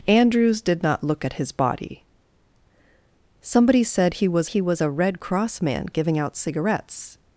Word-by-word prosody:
Andrews 230 +1 +5
did 175 -5 -1
not 150 -3 0
look 150 +1 -2
at 130 -1 -4
his - - -5
body. - - -4 1.4
"Somebody 245 0 +4
said 185 -6 +1
he 200 - +1
was 170 -2 0
he 205 - -1
was 175 -3 -1
a 155 -2 +1
Red 175 +4 -1
Cross 205 +5 -2
man 145 -8 -2
giving 160 -1 -1
out 145 -1 -4
cigarettes.... 160 +6 -3
180 Hz, 165 wpm, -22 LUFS, 160-220 Hz, 1.4 s, Andrews